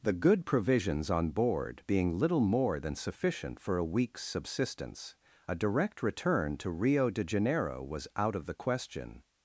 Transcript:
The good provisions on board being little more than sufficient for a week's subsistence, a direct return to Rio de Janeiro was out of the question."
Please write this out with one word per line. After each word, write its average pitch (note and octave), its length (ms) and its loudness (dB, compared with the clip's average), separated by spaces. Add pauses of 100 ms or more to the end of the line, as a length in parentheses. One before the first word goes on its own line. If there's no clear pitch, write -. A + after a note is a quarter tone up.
The G#2 100 2
good E3 340 4
provisions F#2+ 640 2
on E2+ 180 2
board D#2+ 580 0
being F2+ 300 4
little D#3+ 220 2
more G#2+ 400 2
than D2+ 160 -4
sufficient - 640 -4
for F#2 180 0
a F2 80 2
week's A2 380 -2
subsistence, - 920 -6 (320)
a F2+ 80 -2
direct G#2+ 460 -2
return G2 560 0
to G2 120 -4
Rio B2 400 2
de G#2 140 -2
Janeiro G2+ 580 0
was C#2+ 320 -6
out G#2 220 0
of D#2+ 80 -4
the E2 100 -6
question." B1 680 -6 (220)